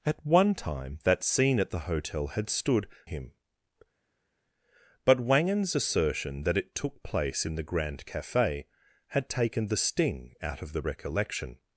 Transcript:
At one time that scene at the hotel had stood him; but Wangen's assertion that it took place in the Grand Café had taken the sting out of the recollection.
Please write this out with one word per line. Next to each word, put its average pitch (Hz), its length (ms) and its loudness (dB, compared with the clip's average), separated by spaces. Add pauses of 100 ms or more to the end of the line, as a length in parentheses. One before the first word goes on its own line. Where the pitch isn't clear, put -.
At - 220 -4
one 185 300 6
time 69 480 -6
that 92 200 2
scene 131 360 2
at 95 100 0
the 90 100 -4
hotel 78 480 -2
had 107 220 -4
stood 113 380 0 (160)
him; 67 300 -10 (1700)
but 127 140 6
Wangen's 156 560 2
assertion 73 680 2
that 85 160 2
it - 160 -4
took - 300 -6
place 73 420 -2
in 80 100 -4
the 80 80 -4
Grand 76 420 -4
Café 78 600 -2 (420)
had - 220 -4
taken 113 380 0
the 104 80 0
sting 69 640 -2
out 76 200 -6
of 76 100 -10
the 78 100 -2
recollection. 73 760 -6 (180)